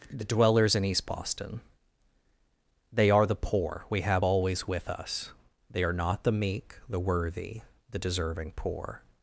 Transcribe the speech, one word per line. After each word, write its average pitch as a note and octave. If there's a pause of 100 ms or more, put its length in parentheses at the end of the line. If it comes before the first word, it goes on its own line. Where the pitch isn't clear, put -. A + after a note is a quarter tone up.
"The -
dwellers A2
in G2
East F#2+
Boston - (1300)
they A2
are G#2
the G#2
poor E2+
we G2+
have F#2+
always F#2
with F2+
us. - (380)
They F#2
are F2
not F2
the A#2+
meek, G#2 (140)
the F#2+
worthy, F2+ (300)
the G2
deserving E2+
poor. - (200)